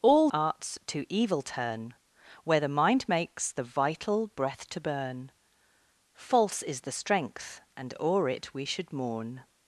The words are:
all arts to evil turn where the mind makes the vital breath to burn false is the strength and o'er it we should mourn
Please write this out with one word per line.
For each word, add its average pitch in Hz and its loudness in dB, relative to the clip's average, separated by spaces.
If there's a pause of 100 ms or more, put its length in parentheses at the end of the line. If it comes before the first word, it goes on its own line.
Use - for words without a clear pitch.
all 294 8
arts - -2
to 143 -6
evil 185 0
turn 117 -6 (500)
where 160 4
the 147 0
mind 165 4
makes - -2
the 131 -4
vital 160 0
breath 135 -4
to - -10
burn 135 -4 (800)
false - 2
is 135 -8
the 131 -6
strength - -2 (160)
and 127 -10
o'er 170 2
it - -6
we 135 -6
should - -6
mourn 123 -6 (240)